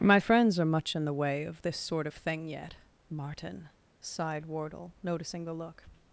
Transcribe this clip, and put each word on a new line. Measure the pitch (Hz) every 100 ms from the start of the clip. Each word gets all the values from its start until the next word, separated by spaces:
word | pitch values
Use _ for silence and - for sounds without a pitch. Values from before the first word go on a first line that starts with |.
'My | 196 202
friends | - 233 233 175
are |
much | 160 160 -
in | 160
the | 151
way | 143 143 143
of | 160 160
this | 175 -
sort | - 165 151
of |
thing | - - 160 160
yet, | 143 147 - _ _ _
Martin,' | 151 143 147 - - 156 _ _ _
sighed | - - 160 151
Wardle, | 160 156 156 147 170 -
noticing | 185 165 165 175
the | 165
look. | 165 165 - - - _